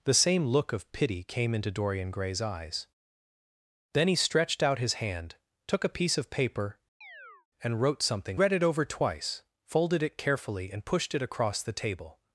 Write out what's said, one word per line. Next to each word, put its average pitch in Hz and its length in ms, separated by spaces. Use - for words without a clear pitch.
The 135 120
same 175 320
look 135 260
of - 200
pity 92 300
came 117 300
into 107 160
Dorian 98 400
Gray's 95 320
eyes. 85 460
Then 156 140
he 190 80
stretched - 480
out 139 160
his 120 140
hand, 87 420
took - 160
a 190 120
piece 180 220
of 143 140
paper, 107 480
and 117 200
wrote 139 200
something 101 380
read 190 160
it 185 120
over 160 220
twice, - 580
folded 165 380
it 156 140
carefully, 104 540
and 104 140
pushed - 300
it 135 80
across 113 400
the 113 100
table. 87 480